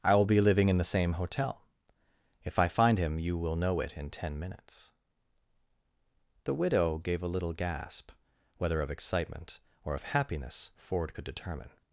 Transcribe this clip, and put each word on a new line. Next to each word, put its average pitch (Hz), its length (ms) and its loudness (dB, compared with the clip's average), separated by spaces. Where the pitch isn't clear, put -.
I 98 120 6
will 104 100 6
be 104 160 6
living 101 280 6
in 92 80 4
the 90 60 2
same 87 300 2
hotel. 92 480 -4
If - 140 -4
I 87 100 4
find 113 300 4
him 80 220 0
you 85 180 -2
will 82 180 -2
know 87 240 0
it 73 180 -4
in 71 120 -8
ten 73 300 -6
minutes." - 520 -12
The 135 120 -2
widow 107 420 2
gave 85 240 -2
a 90 60 -4
little 87 260 -2
gasp, - 580 -8
whether 82 240 0
of 71 80 -2
excitement 80 680 -6
or 76 100 -4
of 69 100 -6
happiness - 720 -4
Ford 85 380 -4
could 78 140 -14
determine. - 460 -10